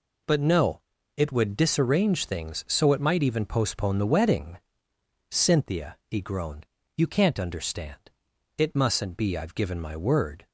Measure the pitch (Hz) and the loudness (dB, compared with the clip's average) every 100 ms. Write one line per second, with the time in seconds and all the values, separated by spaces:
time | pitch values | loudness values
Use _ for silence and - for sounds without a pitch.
0 | _ _ - 151 147 175 110 - _ _ | _ _ -2 2 4 4 2 -2 _ _
1 | _ - 147 127 104 104 160 - 123 151 | _ -4 0 2 0 2 0 2 2 2
2 | 214 175 - 90 80 - - - 151 143 | 2 0 -2 -6 -6 -10 -6 2 2 4
3 | 143 175 135 113 104 117 110 - 101 98 | 2 2 0 0 -2 -2 -2 -2 0 0
4 | 104 160 226 101 78 87 _ _ _ _ | 2 2 2 0 -4 -16 _ _ _ _
5 | _ _ _ - - 165 - 90 73 - | _ _ _ -2 4 4 2 -6 -6 -16
6 | _ 110 - 95 82 76 - _ _ - | _ -6 -4 -4 -4 -10 -16 _ _ -2
7 | 165 - 190 - 90 85 - - 76 71 | 0 4 2 2 -4 -6 -8 -8 -10 -14
8 | _ _ _ _ _ - 156 139 127 - | _ _ _ _ _ -4 -2 0 0 0
9 | 101 87 107 85 85 - 95 87 78 78 | -4 -2 -2 -2 -6 -4 -4 -4 -6 -4
10 | 92 151 80 73 - | 0 0 0 -8 -18